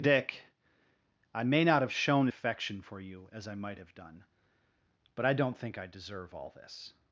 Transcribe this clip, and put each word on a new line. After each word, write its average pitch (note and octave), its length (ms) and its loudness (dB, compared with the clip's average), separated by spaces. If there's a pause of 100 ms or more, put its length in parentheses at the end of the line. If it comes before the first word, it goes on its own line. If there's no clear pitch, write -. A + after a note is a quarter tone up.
Dick, C#3 440 2 (880)
I A2+ 100 -4
may C#3+ 200 4
not D#3 200 6
have B2 80 -2
shown C#3 360 4
affection G#2+ 560 -4
for G2 180 -14
you F#2+ 320 -14
as A2 160 -12
I G#2 80 -8
might G2+ 240 -8
have F2+ 160 -20
done, F2 300 -18 (880)
but A#2 100 0
I C3+ 80 6
don't C3+ 240 2
think G#2+ 220 -8
I F#2 80 -10
deserve F2+ 480 -12
all C#2+ 200 -12
this. - 380 -18 (200)